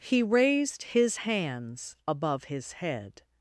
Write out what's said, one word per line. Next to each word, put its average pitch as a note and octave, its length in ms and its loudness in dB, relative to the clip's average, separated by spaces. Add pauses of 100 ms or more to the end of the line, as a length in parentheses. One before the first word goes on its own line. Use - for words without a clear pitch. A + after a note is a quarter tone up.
He B3 200 2
raised C4+ 580 2
his A#3+ 360 2
hands B2+ 800 -4 (100)
above D3+ 380 -2
his C#3 300 -8
head. A#2+ 500 -8 (180)